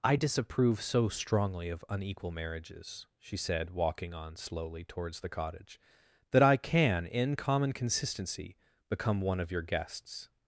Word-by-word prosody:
"I 135 +2 +6
disapprove 130 -5 +3
so 120 -4 +3
strongly 95 -4 0
of 85 0 -7
unequal 95 -3 -5
marriages," 80 0 -9
she - - -9
said, 80 +1 -1
walking 85 0 -2
on 80 0 -11
slowly 80 0 -7
towards 85 -2 -8
the - - -6
cottage, 80 0 -8 0.5
"that 130 +1 +9
I 135 0 +10
can, 130 - +4
in 125 +9 0
common 140 -1 +2
consistency, 120 -5 -2 0.3
become 105 -3 0
one 95 -1 0
of 90 0 -5
your 85 -2 -2
guests. 85 - -5
95 Hz, 150 wpm, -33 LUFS, 85-125 Hz, 0.5 s, I